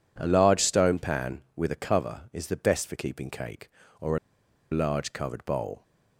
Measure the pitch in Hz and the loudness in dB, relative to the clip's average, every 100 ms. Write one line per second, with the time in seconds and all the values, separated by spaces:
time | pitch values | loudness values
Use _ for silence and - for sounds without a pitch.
0 | _ - 85 92 98 98 - 104 90 90 | _ -6 2 6 6 6 4 4 4 2
1 | 85 71 64 67 _ - 82 73 - 98 | -2 -4 -4 -8 _ -4 -4 -4 0 0
2 | 60 53 - 85 - 80 107 82 - - | 0 -12 -12 -12 -8 -2 0 0 -2 -6
3 | 69 65 65 - 60 - - _ _ _ | -8 -8 -12 -10 -10 -12 -20 _ _ _
4 | 78 78 _ _ _ _ _ 80 78 73 | -2 -2 _ _ _ _ _ -2 0 -2
5 | - - 69 62 - 69 52 50 _ _ | -4 -6 -6 -6 -4 -4 -4 -10 _ _
6 | _ | _